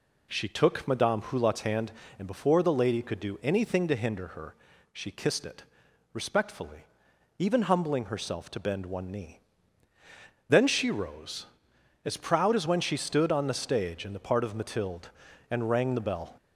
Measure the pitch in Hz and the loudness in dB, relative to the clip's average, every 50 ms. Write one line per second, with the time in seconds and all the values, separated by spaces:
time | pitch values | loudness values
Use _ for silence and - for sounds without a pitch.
0 | _ _ _ _ _ _ - - - 104 - - 151 175 - - - - 135 120 | _ _ _ _ _ _ -6 -6 -6 -6 2 4 4 4 4 2 -2 -2 2 4
1 | 123 117 113 107 - - - 127 117 110 104 - - 110 107 110 113 107 - - | 4 4 4 0 -4 -4 -2 2 2 2 2 2 -2 0 0 0 -2 -4 -10 -16
2 | - - - - 95 92 95 - - 143 156 175 175 180 151 123 123 123 117 117 | -20 -20 -14 -12 -10 -10 -10 -2 2 4 4 6 6 4 4 4 4 4 2 0
3 | 117 - 113 95 104 101 98 - - 131 175 220 226 - - 180 180 160 143 107 | -2 -4 -6 -6 -4 -8 -8 -2 0 2 2 2 2 2 2 0 2 2 0 0
4 | 110 117 110 92 92 82 - 82 80 80 - _ _ _ - _ _ _ _ - | 0 -2 -2 -4 -8 -10 -10 -12 -14 -14 -16 _ _ _ -20 _ _ _ _ -12
5 | - 101 - - - 147 - - - - - - - _ _ _ _ _ _ _ | -12 -12 -12 -4 -4 -2 -2 -2 -8 -10 -14 -14 -20 _ _ _ _ _ _ _
6 | _ _ _ 113 - - - 196 208 208 - - 87 76 76 80 - _ _ _ | _ _ _ -8 -8 0 0 0 0 0 -8 -12 -12 -12 -12 -18 -20 _ _ _
7 | _ _ _ _ _ _ _ - 170 208 226 247 208 160 185 175 170 151 143 131 | _ _ _ _ _ _ _ -2 0 2 2 2 4 4 4 2 4 0 -2 -2
8 | 110 95 113 101 - - 90 85 - - - - - 104 98 98 92 90 92 90 | -2 -4 -6 -8 -4 -6 -6 -8 -8 -10 -12 -4 -2 -2 -2 -2 -6 -6 -8 -8
9 | 92 92 95 104 90 78 - _ _ _ _ _ _ _ _ _ _ _ _ _ | -6 -8 -8 -10 -10 -12 -18 _ _ _ _ _ _ _ _ _ _ _ _ _
10 | - - - - - - _ _ _ - 139 185 247 277 - - - 247 180 107 | -20 -20 -20 -20 -20 -20 _ _ _ 6 6 6 6 6 2 0 0 -2 -2 -4
11 | 92 78 76 76 78 - - - - - _ _ _ _ _ _ _ _ _ _ | -4 -6 -8 -14 -14 -12 -12 -12 -14 -16 _ _ _ _ _ _ _ _ _ _
12 | _ - - - - - 175 160 180 208 226 220 156 156 175 175 - - 156 135 | _ -6 -6 -6 0 2 2 4 4 2 2 2 2 0 0 0 0 -2 -2 -4
13 | - - - 147 160 165 165 143 143 135 123 - - - 139 113 95 87 85 85 | -4 2 2 2 4 4 2 0 0 -2 -2 -4 -2 0 0 0 0 0 -4 -8
14 | - 98 101 95 - - 123 120 120 110 104 110 110 - - 120 101 95 87 85 | -10 -10 -10 -10 -2 0 2 2 2 0 -4 -6 -6 -4 -2 -2 -2 -2 -6 -10
15 | - - _ - - - - - _ _ 120 120 117 113 117 120 127 131 127 120 | -14 -18 _ -20 -20 -20 -20 -20 _ _ -2 -2 0 2 2 2 2 2 0 -2
16 | 104 104 92 85 82 - - - _ _ _ | -2 -2 -4 -4 -6 -12 -14 -20 _ _ _